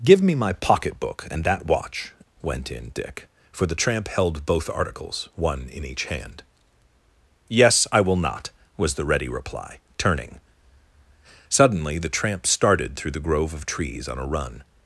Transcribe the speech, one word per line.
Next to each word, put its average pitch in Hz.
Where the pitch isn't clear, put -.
"Give 185
me 190
my 110
pocketbook -
and 78
that 87
watch!" -
went 65
in 58
Dick, -
for -
the 80
tramp 110
held 82
both 85
articles, -
one 67
in 73
each 64
hand. -
"Yes, 117
I 110
will 92
not," 85
was 78
the 76
ready 69
reply, -
turning, -
suddenly, 85
the 82
tramp 101
started 76
through 76
the 78
grove 78
of 73
trees 65
on 64
a 65
run. 69